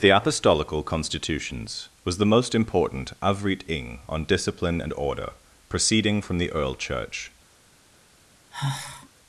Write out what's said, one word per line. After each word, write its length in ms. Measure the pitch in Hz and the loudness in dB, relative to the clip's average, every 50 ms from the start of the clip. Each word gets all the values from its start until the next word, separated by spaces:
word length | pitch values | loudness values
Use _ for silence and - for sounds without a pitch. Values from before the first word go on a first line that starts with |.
The 80 | 107 98 | 8 8
Apostolical 720 | 98 101 - 156 147 - - 107 87 76 76 - 78 76 | 6 8 4 2 -2 4 4 4 4 4 2 -2 -4 -4
Constitutions 1080 | 76 - 82 80 76 - - 78 - - 80 71 - - 67 60 55 55 - - - - _ _ _ | -2 -2 -2 -2 -2 -2 -4 -6 -4 -4 -4 -4 -4 -8 -8 -10 -10 -10 -10 -12 -12 -16 _ _ _
was 120 | 95 87 | -4 0
the 80 | 90 104 | 2 4
most 300 | 104 110 120 123 - - | 6 6 6 4 4 2
important 580 | 113 110 - - 90 78 - - 67 64 - - _ | 0 0 2 2 2 2 2 -2 -6 -10 -10 -10 _
Avrit 400 | - 98 101 98 101 98 92 - - - | -2 -2 0 0 0 -2 -2 -2 -4 -6
ing 300 | 82 73 60 60 58 - - - | -6 -6 -6 -10 -14 -14 -10 -6
on 160 | 78 80 78 | -4 -4 0
discipline 560 | - 98 90 - 104 - - - 87 85 82 | 2 0 2 2 -4 -4 -2 -2 -2 -2 -2
and 140 | - 78 - | -4 -4 -6
order 360 | - 71 69 62 - - - - - _ _ _ _ _ | -4 -2 -4 -4 -4 -8 -10 -12 -16 _ _ _ _ _
proceeding 540 | _ - 87 - - 113 110 101 107 104 104 | _ -4 -2 0 2 2 4 4 2 0 0
from 160 | - - 90 | -2 -2 -2
the 120 | 87 87 - - | -2 -2 0 0
earl} 200 | 80 69 65 65 | -2 -2 -2 -4
Church. 600 | - - - 69 60 53 - - - - - _ _ _ _ _ _ _ _ _ _ _ _ _ _ _ _ _ _ _ _ _ _ _ _ - - 143 139 135 - - - - - - _ _ _ _ | -6 -6 -6 -6 -6 -6 -8 -10 -12 -12 -14 _ _ _ _ _ _ _ _ _ _ _ _ _ _ _ _ _ _ _ _ _ _ _ _ -10 -6 -4 -4 -4 -6 -10 -12 -14 -18 -20 _ _ _ _